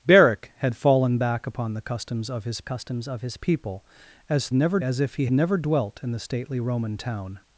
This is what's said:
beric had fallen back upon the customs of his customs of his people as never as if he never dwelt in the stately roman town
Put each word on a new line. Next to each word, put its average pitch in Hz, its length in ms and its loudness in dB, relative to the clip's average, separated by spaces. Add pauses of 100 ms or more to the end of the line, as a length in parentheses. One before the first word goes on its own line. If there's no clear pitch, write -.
beric 165 520 6
had 123 180 0
fallen 131 420 4
back 120 280 -2
upon 113 280 -6
the 110 80 -6
customs 117 480 -6
of 120 140 -6
his 113 180 -8
customs 123 460 -8
of 127 140 -8
his 123 160 -8
people 107 480 -2 (440)
as 147 240 0
never 165 300 2
as 127 180 -2
if 139 160 -2
he 139 140 0
never 165 260 2
dwelt 143 460 -2
in 123 80 -6
the 117 80 -6
stately 123 400 -6
roman 117 380 -4
town 98 420 -8 (180)